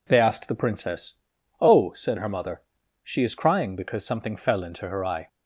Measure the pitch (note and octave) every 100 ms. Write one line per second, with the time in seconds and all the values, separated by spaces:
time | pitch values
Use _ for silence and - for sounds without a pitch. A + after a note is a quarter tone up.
0 | _ B2+ A2+ - - A2+ B2 G2+ F#2 F2
1 | - _ _ _ _ _ F#3+ F#3+ F2+ -
2 | - G#2+ G#2 G2 F2+ F2 _ _ _ _
3 | - - A#2+ - D#3 F#3+ A#2 F#2 F2+ A2
4 | - A#2 A2 G#2+ - G#2 F2 F2 G2 G2
5 | F#2 E2 D#2+ _